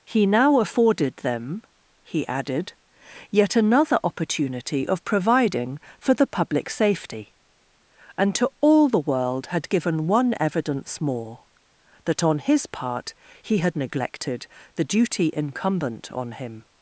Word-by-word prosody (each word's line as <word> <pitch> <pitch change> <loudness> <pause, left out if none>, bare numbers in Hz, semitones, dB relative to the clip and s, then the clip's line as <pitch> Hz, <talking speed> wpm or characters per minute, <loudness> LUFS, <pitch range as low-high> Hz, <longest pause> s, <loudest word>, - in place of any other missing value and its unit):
He 220 -3 +2
now 255 +8 +6
afforded 220 - +2
them, 125 - -5 0.4
he - - -4
added, - - -4 0.6
yet 205 +2 +3
another 240 +8 +4
opportunity 140 -6 -3
of 185 -2 -1
providing 200 - +1 0.2
for 265 - +3
the 280 +1 +3
public - - -2
safety; 185 - -2 0.8
and 195 +1 +2
to 250 +2 +2
all 300 0 +7
the - - +3
world 130 -3 -2
had 170 -4 -4
given 165 -4 0
one 235 +4 +3
evidence 155 -2 -3
more, 120 -5 -5 0.6
that 165 +1 0
on 155 -2 +3
his 290 - +2
part - - -7 0.3
he 215 - 0
had 175 -1 -1
neglected 135 -2 -5 0.3
the 165 - -1
duty 205 -6 +1
incumbent 150 - -4
on 125 -2 -7
him. 115 -3 -12
170 Hz, 130 wpm, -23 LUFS, 135-220 Hz, 0.8 s, all